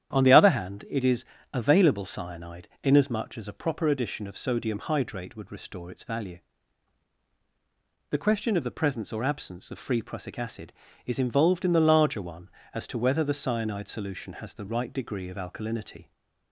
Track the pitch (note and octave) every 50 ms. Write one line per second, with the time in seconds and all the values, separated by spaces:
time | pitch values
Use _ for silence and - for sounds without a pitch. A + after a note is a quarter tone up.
0 | _ _ - C3+ C3 C3 B2+ D3+ F3+ G3 C#3 A2+ F#2 F#2 G2 G#2 - G#3+ F3 C#3
1 | A#2+ C3 B2 A2+ - - - - - _ - C3 A2 C3+ D3+ G3 F#3+ D#3 G#2 G2
2 | F#2+ - - - F2+ F2+ F2 E2+ E2+ E2+ E2+ F2 - _ _ _ - C3+ C3+ C#3+
3 | C3 - A#2+ G#2+ - - - A2+ G2+ G2+ - _ - E3+ D3+ - E3 D3+ C#3+ C3
4 | A#2+ - - - G#2 G2 - - - C3+ B2 A#2 A2 A2 G#2 G2+ - - D#3 D3
5 | B2 - - F#2+ F2+ - - A2 G2 - A2 G2 - - - F#2 F2 F2 F#2 -
6 | - - A2+ A#2 A2 F#2 E2+ E2 _ _ _ _ _ _ _ _ _ _ _ _
7 | _ _ _ _ _ _ _ _ _ _ _ _ _ _ _ _ _ _ _ _
8 | _ _ - D3 - G#3 G#3+ G3+ - A#3 G#3 E3+ B2 B2 - - D#3+ D3 A#2 A2+
9 | G2+ - A#2 A2 A#2+ C#3 D3 - - - F#2 F2 - - - - - - B2+ A#2
10 | - - - G#2 - G2 - - A#2+ A2 - - F2+ F2 _ _ - - - _
11 | _ - A#2 C#3 B2+ B2 A2 C#3 D#3 F3 F#3 F3 - F3+ E3+ E3 D#3+ D#3 D#3 D#3
12 | D#3 C#3+ - A2 F2+ F2 E2 E2+ F#2 - _ - - - - A2+ - - - A2+
13 | A2+ B2+ C#3+ D#3+ D#3 C#3 C#3 - - C#3 A#2+ A2+ A2+ A2 G#2 G2+ G#2 - - A2+
14 | G2+ G2 F#2+ - - F#2+ F2 - A2 G2+ - - G2+ G2 A2+ A#2+ B2 - - C#3
15 | A#2+ - G#2+ G2 F#2 F2+ F2+ G2+ F#2 F2 - - A2 A2 A2+ A2+ G#2 - - -
16 | - _ _ _ _ _ _ _ _ _